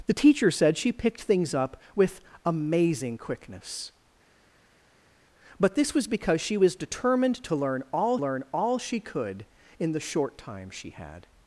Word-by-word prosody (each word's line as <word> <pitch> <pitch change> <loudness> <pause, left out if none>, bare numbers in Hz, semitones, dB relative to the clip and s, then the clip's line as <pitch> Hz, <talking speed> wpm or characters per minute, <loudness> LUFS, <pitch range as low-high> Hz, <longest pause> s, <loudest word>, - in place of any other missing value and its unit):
The 220 - +4
teacher 285 -8 +7
said 155 0 +4
she 245 - +1
picked 230 -1 -2
things 180 -8 +1
up 130 -2 -2
with 190 -1 +2 0.2
amazing 160 -6 +1
quickness, - - -9 1.7
but 195 0 +3
this 295 +2 +2
was 285 -6 +2
because 180 -8 0
she 210 +4 -1
was 185 -3 +5
determined 255 +5 0
to 165 - -2
learn 135 -2 -2
all 240 +4 +1
learn 135 - -2
all 240 +4 +1
she 235 -1 -4
could 100 - -7 0.3
in 165 -2 -1
the 155 - -3
short 145 -2 -3
time 95 -6 -14
she - - -12
had. - - -17
170 Hz, 155 wpm, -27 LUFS, 140-230 Hz, 1.7 s, teacher